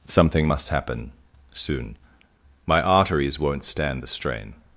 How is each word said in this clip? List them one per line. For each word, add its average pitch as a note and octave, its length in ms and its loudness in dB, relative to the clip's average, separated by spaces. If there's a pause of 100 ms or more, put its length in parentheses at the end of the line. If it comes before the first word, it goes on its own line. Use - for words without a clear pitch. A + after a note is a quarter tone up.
Something E2 420 4
must D2+ 240 0
happen A#1 420 -4 (400)
soon. A#1 440 -4 (680)
My E2 160 4
arteries E2 580 2
won't C#2+ 240 -2
stand C2+ 400 -4
the B1+ 60 -10
strain." G#1+ 460 -6 (220)